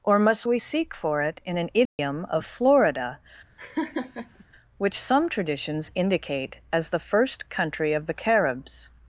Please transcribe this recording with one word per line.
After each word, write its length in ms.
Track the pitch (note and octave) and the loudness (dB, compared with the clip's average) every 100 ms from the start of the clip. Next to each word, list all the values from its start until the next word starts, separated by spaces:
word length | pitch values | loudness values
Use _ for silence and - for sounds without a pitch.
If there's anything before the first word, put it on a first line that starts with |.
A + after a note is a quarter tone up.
or 140 | G#3+ G#3 | 4 4
must 300 | G#3+ A3 A#3+ | 4 2 0
we 120 | |
seek 380 | A#3+ - D4+ D#4+ | 0 0 -4 -4
for 300 | - D#3+ D3 | -4 -2 0
it 180 | D3 - | -2 -4
in 140 | F#3 F3 | -6 -4
an 140 | E3+ | 0
idiom 520 | G#3+ B3 - C#3 D3 F#3 | 2 2 0 -4 -4 -4
of 160 | D#3+ - | -4 -4
Florida, 720 | - B3 C#4+ F#3 C3+ B2 C3 - - - - - - D4+ - - A#3 A#3+ _ - - _ _ | 0 4 6 6 2 -6 -8 -20 -20 -20 -20 -8 -6 -4 -6 -10 -12 -16 _ -20 -20 _ _
which 200 | G3 - | -2 0
some 300 | - C4 E4+ | 2 2 2
traditions 640 | - E3 C#3+ - D3+ D3+ | -2 -4 -4 -4 -4 -2
indicate 640 | - F#3 F#3 - C#3 C3+ - - | 0 0 0 -2 -6 -6 -12 -4
as 160 | E3 D#3+ | -2 0
the 100 | E3+ | -4
first 480 | - G3+ C4 - - | 0 2 2 -2 -6
country 460 | - D#3+ - D3+ | -4 -4 -2 -2
of 140 | D3+ D#3 | 0 -4
the 60 | |
Caribs?) 760 | D#3 - A3+ D#3 B2+ - - - _ | -4 2 2 2 -2 -8 -12 -12 _